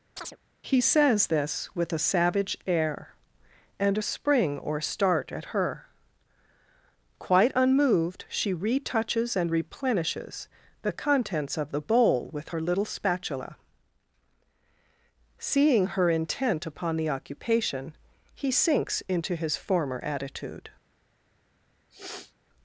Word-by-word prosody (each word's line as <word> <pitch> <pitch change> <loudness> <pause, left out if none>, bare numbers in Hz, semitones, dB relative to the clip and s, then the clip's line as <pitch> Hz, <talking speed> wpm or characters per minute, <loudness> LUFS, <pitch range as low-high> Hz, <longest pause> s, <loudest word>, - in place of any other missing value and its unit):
He 260 -2 +3
says 250 -5 +5
this 150 -2 -1
with 170 -1 -2
a 160 - 0
savage 180 +4 +2
air, 160 -4 -1 0.6
and 200 +1 +2
a 215 - -2
spring 235 - +1
or 150 0 -3
start 180 +1 0
at - - -7
her. - - -3 1.3
Quite 190 +8 +4
unmoved 255 - +3
she 195 -3 -1
retouches 230 - -1
and 170 -3 0
replenishes 165 +3 -2 0.3
the - - -1
contents 195 - -1
of 150 -1 -4
the 145 - -2
bowl 225 - +3
with 150 +2 -7
her 165 - -4
little 175 +5 0
spatula. 180 -10 -3 1.8
Seeing 280 -9 +3
her 185 -2 +1
intent 165 +3 -1
upon 165 +1 -4
the 160 -1 -1
occupation, 140 - -2 0.4
he 275 - -2
sinks 295 +3 +2
into 175 -1 -2
his 160 -2 -1
former 145 -9 -2
attitude. 140 -2 -7
180 Hz, 110 wpm, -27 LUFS, 160-230 Hz, 1.8 s, says